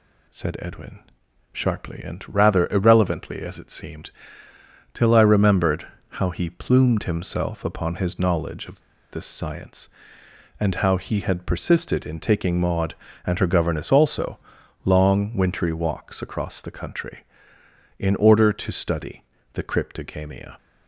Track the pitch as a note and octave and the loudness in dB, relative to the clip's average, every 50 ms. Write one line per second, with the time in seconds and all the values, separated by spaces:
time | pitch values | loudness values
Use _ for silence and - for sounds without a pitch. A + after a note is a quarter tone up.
0 | _ _ _ _ _ _ _ - - - E2 - - F2 - - - - - - | _ _ _ _ _ _ _ -8 -8 -6 -6 -6 -8 -10 -10 -10 -14 -14 -16 -18
1 | _ _ _ _ _ _ _ _ _ _ _ - - F#2+ F2 F3 - - - - | _ _ _ _ _ _ _ _ _ _ _ -4 -2 -2 -2 -4 -8 -14 -12 -12
2 | - E2+ F2 G2 - - - G2+ G#2 G#2+ F#2+ F2+ E2+ - - G2+ G2 A2+ A2+ A2+ | -10 -10 -10 -12 -12 -4 2 4 4 4 6 4 2 2 0 4 6 6 6 6
3 | G#2 F2+ F2 - - - - D#2+ - F2+ F2 - - _ - - - D#2 D#2 D#2 | 4 2 -2 -6 -6 -10 -10 -8 -8 -8 -8 -10 -10 _ -12 -10 -10 -12 -12 -14
4 | D2+ - _ - - - - - - - - - - _ - _ _ _ _ - | -16 -16 _ -20 -20 -20 -20 -20 -20 -20 -20 -20 -20 _ -20 _ _ _ _ 0
5 | A#2+ A2+ A#2 A2+ A2 G#2+ G#2+ G2+ G#2 G#2 G2+ F#2 E2+ D#2+ D2+ E2 - - - _ | 2 4 6 6 8 8 6 6 6 6 4 4 2 0 0 -2 -6 -18 -20 _
6 | _ _ - - G2 F2+ E2+ - F2+ E2 _ _ - - B2 C3 C3 B2+ A#2+ G#2+ | _ _ -6 -2 -2 -2 -2 -4 -6 -6 _ _ 0 2 4 4 6 4 2 0
7 | - - E2+ E2+ F2 - - F2 - E2+ A2 - - F2 - - E2+ E2 E2+ - | 0 -2 -4 -4 -4 -6 -4 -4 -4 -4 -6 -6 -8 -8 -6 -4 -4 -4 -2 -2
8 | G2 F2 - - F2+ F2+ F2 D#2+ D2+ - - - - - - - _ _ _ _ | -4 -4 -2 0 0 0 0 0 -2 -6 -8 -10 -12 -14 -16 -18 _ _ _ _
9 | _ _ - D#2+ - - - - - D#2 D#2 E2+ G2 - - - - - _ _ | _ _ -10 -10 -8 -6 -6 -6 -4 -6 -6 -10 -12 -12 -12 -12 -12 -12 _ _
10 | - - - - - - - - - _ _ - G#2+ G2 F2+ - - F#2+ F#2+ F2+ | -20 -20 -20 -20 -20 -20 -20 -20 -20 _ _ -2 -2 -2 0 0 2 2 0 0
11 | - - A2+ G2+ - - F#2 F2+ - - F#2 - - - E3+ E3 - - F2+ D2+ | 0 -2 -4 -2 0 -2 -2 -2 -2 -4 -2 -2 2 2 2 2 2 -2 -4 -4
12 | - D#2 D#2+ D#2+ - - G#2+ - - F2+ F2 F2 F2 F2 E2+ E2+ E2 D#2+ - _ | -4 -8 -10 -6 0 0 0 2 2 0 0 2 2 0 0 0 -2 -4 -6 _
13 | - - - - - F2+ F2+ - F#2+ F2 F#2 F2 E2 E2+ D#2+ D#2 D2 - C3+ C#3+ | -20 -20 -20 -8 -4 -4 0 0 0 2 2 2 2 2 -2 -2 0 2 4 4
14 | D#3 C#3+ - - - - - _ _ - - - _ _ _ _ _ F#2 F#2 F#2 | 4 2 0 -4 -6 -6 -8 _ _ -20 -20 -20 _ _ _ _ _ 2 4 6
15 | F#2+ G2 G2 G2+ G2+ G#2+ A#2+ F#2+ F#2+ F#2 F2+ - F#2 E2 D#2+ E2 E2+ D#2+ D2 - | 6 4 4 2 0 -2 0 0 0 0 0 -2 -2 -2 -2 -2 -2 -4 -4 -6
16 | _ - - - - - - - D2 D2+ - - - D#2 - - - D2 - - | _ -14 -12 -12 -10 -8 -6 -6 -6 -6 -10 -12 -12 -14 -12 -10 -12 -8 -8 -10
17 | - - - - _ _ _ _ _ _ _ _ _ _ _ _ _ _ _ _ | -10 -10 -14 -16 _ _ _ _ _ _ _ _ _ _ _ _ _ _ _ _
18 | - G2 G2+ - G#2 G#2+ A2 G#2 A2 G#2+ G2+ - - - - - - - E2 D#2 | 0 0 2 4 6 6 8 8 6 2 2 -2 -6 -6 -6 -6 -4 -4 -4 -4
19 | - - - - _ _ _ _ _ _ _ F#2 E2 - - F2 D2+ _ - - | -4 -10 -14 -14 _ _ _ _ _ _ _ -8 -8 -2 -2 -2 -2 _ -10 -12
20 | C#2+ - - D#2 D2+ D2+ C#2 - - - - - _ _ _ _ _ | -12 -10 -10 -10 -10 -10 -12 -14 -14 -16 -18 -20 _ _ _ _ _